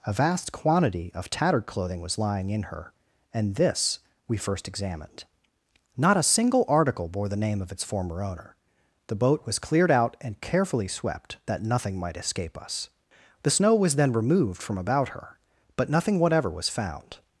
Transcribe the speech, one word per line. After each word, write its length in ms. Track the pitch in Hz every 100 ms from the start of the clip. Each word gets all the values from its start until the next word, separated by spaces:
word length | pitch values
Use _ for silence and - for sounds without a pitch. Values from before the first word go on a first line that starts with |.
A 100 | -
vast 380 | 101 151 180 -
quantity 600 | - 156 170 147 90 90
of 160 | 87 -
tattered 380 | - 165 131 -
clothing 340 | 107 90 90
was 160 | 85 -
lying 320 | 107 101 95
in 140 | 107
her, 280 | 95 80 - _ _ _ _
and 220 | 117 104
this 460 | 98 170 - - - _ _ -
we 80 |
first 320 | 110 - 98 -
examined. 580 | 92 98 80 76 - - _ _ _ _ _ _
Not 220 | - 165 202
a 60 |
single 420 | - - 240 254 -
article 400 | 151 143 - 85
bore 220 | 95 101
the 60 |
name 260 | 101 107 104
of 100 | 90
its 120 | 90
former 400 | - 104 90 82
owner. 320 | 101 87 - _ _ _ _ _ -
The 80 |
boat 280 | 107 123 151
was 140 | - -
cleared 320 | - 156 175
out 260 | 131 117 -
and 220 | 113 101
carefully 460 | - 175 196 123 95
swept 500 | - - 76 _ -
that 160 | - 92
nothing 380 | 110 120 104 95
might 180 | 87 87
escape 400 | - - 85 -
us. 320 | - - - _ _ _ _ _
The 80 | 147
snow 240 | - 202
was 200 | 226 185
then 180 | 139 139
removed 480 | 113 113 190 117 90
from 180 | - 98
about 300 | 90 139 131
her, 280 | - - - _ _ _
but 140 | - 135
nothing 300 | 156 220 190
whatever 300 | 170 160 107
was 200 | 82 -
found. 480 | - 98 73 - - _ _